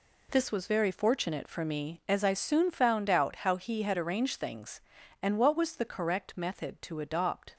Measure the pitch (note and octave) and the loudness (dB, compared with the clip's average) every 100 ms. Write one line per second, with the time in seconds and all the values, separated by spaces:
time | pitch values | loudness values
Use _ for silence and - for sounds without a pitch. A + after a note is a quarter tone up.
0 | _ _ - C4 - G3+ - A3 G#3 - | _ _ 0 0 2 -4 -2 0 0 2
1 | G#3+ C4 - D#3 - - D#3+ D3 D3 E3+ | 2 2 0 -4 -6 -4 -2 -2 -4 -8
2 | - G3 G3 G3 - D4 F4+ - A#3+ A3 | -2 0 2 0 0 2 2 2 2 2
3 | G3+ F3 C#3 - F#3+ F#3 - A3 G3+ F#3 | 2 2 2 0 0 0 -2 -2 0 0
4 | E3 G3 C4 - C3+ A2+ G#2 - _ - | 0 0 -2 -2 -6 -6 -12 -16 _ -20
5 | - _ G3 G#3 B3+ D4+ E4 - A3+ - | -20 _ -2 4 4 4 -2 -4 -6 -4
6 | E3 F#3 - - F3 - C#3+ C#3 - D#3 | -2 -2 -4 -6 -6 -4 -10 -10 -10 -8
7 | D3 E3 F3+ - - | -4 -2 -2 -4 -10